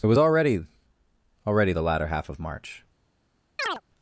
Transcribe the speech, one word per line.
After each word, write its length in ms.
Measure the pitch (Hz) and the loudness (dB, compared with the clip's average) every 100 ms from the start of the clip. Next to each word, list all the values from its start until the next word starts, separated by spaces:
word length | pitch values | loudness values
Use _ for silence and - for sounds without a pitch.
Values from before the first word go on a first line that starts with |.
It 40 | |
was 140 | 110 123 | 4 4
already 480 | 156 160 151 98 78 _ _ _ _ _ _ _ - | 4 4 2 -2 -6 _ _ _ _ _ _ _ -2
already 260 | 104 98 | 2 2
the 120 | 82 | 2
latter 240 | 82 80 78 | 0 0 -2
half 220 | 76 - | -4 -6
of 100 | 73 | -12
March. 460 | 80 73 - - _ _ _ _ _ _ _ - 508 320 _ _ | -10 -12 -16 -20 _ _ _ _ _ _ _ -10 -10 -10 _ _